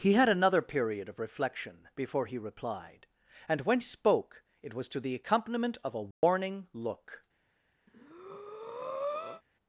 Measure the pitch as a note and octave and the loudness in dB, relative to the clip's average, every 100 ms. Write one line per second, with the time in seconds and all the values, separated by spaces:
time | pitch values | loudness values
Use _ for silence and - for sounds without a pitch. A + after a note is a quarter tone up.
0 | G3 G#3 B3+ F#3 F#3+ F#3 - D3 A2+ G#2 | 6 6 6 6 6 4 2 0 0 -2
1 | G2 G2+ A2 - C3 - A2 E2+ - - | -6 -8 -8 -2 -4 -4 -12 -14 -14 -6
2 | B2+ C#3+ A2+ B2 G#2+ - A#2+ G2 E2 - | -2 -2 -2 -6 -8 -6 -6 -6 -8 -20
3 | - _ _ - - D#3 C#3 B3 - - | -20 _ _ -18 -2 0 2 2 2 2
4 | A3 C#3+ - - _ _ C3 A#2 B2+ C#3+ | 4 4 2 -20 _ _ -10 -8 -6 -4
5 | C3 B2+ - A3+ A3 A#3 A#3+ A3+ C3+ A2+ | -4 -6 0 0 0 -4 -4 -4 -6 -6
6 | G#2 _ E3 F#3 F#3+ G3 F#3 A#2 A2+ G2 | -8 _ 4 4 -2 -8 -12 -6 -6 -6
7 | - - _ _ _ _ _ _ _ A#3+ | -12 -20 _ _ _ _ _ _ _ _
8 | C#4+ E4+ F#4+ G4 G#4 G#4+ A4+ A#4+ B4+ C5+ | -20 -20 -16 -14 -14 -14 -12 -10 -8 -4
9 | C#5+ D5+ E5 E5 _ _ | -4 -4 -8 -14 _ _